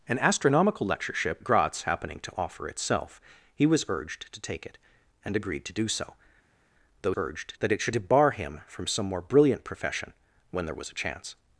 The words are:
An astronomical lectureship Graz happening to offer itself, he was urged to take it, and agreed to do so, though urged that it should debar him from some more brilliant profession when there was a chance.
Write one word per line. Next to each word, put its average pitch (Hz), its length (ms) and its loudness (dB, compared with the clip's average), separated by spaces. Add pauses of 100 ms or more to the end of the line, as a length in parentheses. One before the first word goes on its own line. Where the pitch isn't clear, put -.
An - 120 0
astronomical 170 680 4
lectureship - 560 -4
Graz 90 400 2
happening 82 380 -4
to - 160 -12
offer 85 300 -6
itself, - 540 -4 (320)
he 147 140 2
was 160 220 4
urged 80 440 -8
to - 80 -18
take - 240 -8
it, - 120 -16 (480)
and 104 100 -4
agreed 98 300 -2
to - 80 -12
do 107 160 -2
so, - 260 -6 (880)
though 95 140 2
urged 80 440 -6
that 110 120 2
it 101 80 2
should 120 160 -2
debar 127 400 6
him 76 360 -10
from - 200 -8
some 104 180 -2
more 92 160 -2
brilliant 131 420 6
profession - 500 -6 (380)
when 90 140 -2
there 80 80 -6
was 69 160 -10
a - 40 -20
chance. - 420 -8 (240)